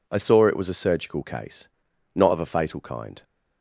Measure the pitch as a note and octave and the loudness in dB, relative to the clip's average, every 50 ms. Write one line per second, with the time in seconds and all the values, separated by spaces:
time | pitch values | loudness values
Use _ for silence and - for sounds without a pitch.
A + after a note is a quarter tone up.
0 | _ _ - G2+ - - A#2 A2 A2 G#2 - - F#2+ F2+ F2+ - - G2 F2 D#2+ | _ _ -4 -4 2 6 6 6 6 4 2 0 -4 -4 -4 -2 0 0 0 -2
1 | - - - D2 C#2 - - A#1 G#1 - - - - _ _ _ _ _ _ _ | -4 -8 -8 -10 -8 -8 -12 -12 -10 -12 -12 -14 -14 _ _ _ _ _ _ _
2 | _ _ _ - G2 F#2 F#2 D#2+ E2 - - E2 D#2+ D#2 - D2 - - B1+ A#1 | _ _ _ 4 4 4 4 0 -4 -4 -2 -2 -2 -2 -6 -12 -12 -12 -12 -12
3 | A1 G1+ G1+ - _ _ _ _ _ _ _ _ | -12 -14 -16 -20 _ _ _ _ _ _ _ _